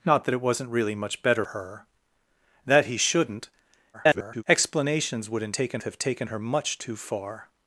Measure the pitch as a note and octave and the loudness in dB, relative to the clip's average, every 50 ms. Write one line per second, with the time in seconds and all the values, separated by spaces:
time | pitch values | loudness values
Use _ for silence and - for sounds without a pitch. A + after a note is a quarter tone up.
0 | _ F3 D3+ B2+ - - B2+ B2+ B2+ B2 A#2+ - C3+ B2 A#2 A#2 A2 G#2 G#2+ G#2 | _ 6 4 4 4 0 -2 2 2 0 0 0 -2 -2 0 0 0 0 -2 -4
1 | G#2 G#2 - - - C3 A#2+ A2+ G2+ - - G#2+ F#2 F#2 G2+ - - _ _ _ | -6 -6 -8 0 2 4 4 4 0 -4 -6 -10 -10 -10 -14 -16 -18 _ _ _
2 | _ _ _ _ _ _ _ _ _ _ _ _ _ B2+ C3+ D3 C3 G2+ B2 G#2+ | _ _ _ _ _ _ _ _ _ _ _ _ _ 6 6 6 6 4 -2 0
3 | - - - E3+ E3 - G#2 A2 - _ _ _ _ _ _ _ _ _ - - | 0 2 2 2 2 2 -2 -12 -12 _ _ _ _ _ _ _ _ _ -20 2
4 | - D3+ D3+ - G2+ G#2+ - A#2 A2 - D#3+ - - - - D#3+ C#3 C#3+ D3+ D#3 | 4 4 4 4 -4 -8 -10 -6 2 2 4 4 2 0 0 0 0 2 0 0
5 | - - C3 A2+ G#2+ G#2 A2+ A2 G#2+ G#2 G2+ - C3 A#2 - A#2 - G#2+ - _ | 0 -2 -4 -6 -4 -4 -4 -4 -2 -4 -2 -2 -2 -2 -4 -6 -6 -8 -8 _
6 | - C3+ A#2+ - B2 G#2+ A2 G#2 G#2+ A#2 C3+ D3+ - - - _ - - A2+ G#2+ | -4 -4 -2 -2 -4 -6 -6 -6 -4 -2 -2 -2 -2 -2 -8 _ -8 -10 -10 -10
7 | - - A2 G2+ G2 G2+ A2 G#2+ - _ _ _ _ | -6 -6 -6 -4 -4 -8 -10 -12 -14 _ _ _ _